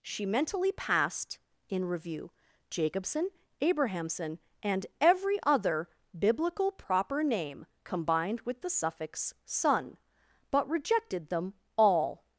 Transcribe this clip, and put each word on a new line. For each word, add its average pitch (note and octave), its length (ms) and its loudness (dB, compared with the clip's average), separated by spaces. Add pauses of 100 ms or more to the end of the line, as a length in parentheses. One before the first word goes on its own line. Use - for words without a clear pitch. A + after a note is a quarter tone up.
She - 240 -6
mentally D#4 460 0
passed - 680 0 (320)
in F#3 160 -2
review E3+ 460 -6 (380)
Jacobson, F#3+ 600 -2 (320)
Abrahamson, F#3 760 0 (220)
and G3 240 -2 (140)
every F#4+ 440 4
other F3+ 440 2 (300)
Biblical D#4+ 540 0
proper G3 500 -2
name F3+ 440 -2 (180)
combined E3+ 560 0
with B3 220 -8
the F4+ 80 -6
suffix - 640 -6 (140)
"son," G3+ 500 0 (540)
but C#4 180 0
rejected D4 600 -2
them F3+ 260 -2 (240)
all. E3+ 460 4 (160)